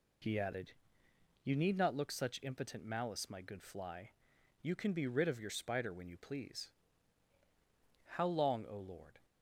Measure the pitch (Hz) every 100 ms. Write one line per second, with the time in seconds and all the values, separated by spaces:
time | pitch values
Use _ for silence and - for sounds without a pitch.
0 | _ _ 110 107 98 95 90 - - _
1 | - _ - _ - 139 175 190 180 131
2 | 147 - 127 - 135 - 131 107 95 113
3 | 120 95 - 98 92 98 - 98 92 85
4 | 101 _ _ _ _ _ 156 180 214 170
5 | 131 123 170 120 107 - - 123 117 87
6 | 90 87 - 143 113 - - _ _ _
7 | _ _ _ _ _ _ _ _ _ _
8 | - - 180 165 143 117 101 104 95 85
9 | 73 - _ _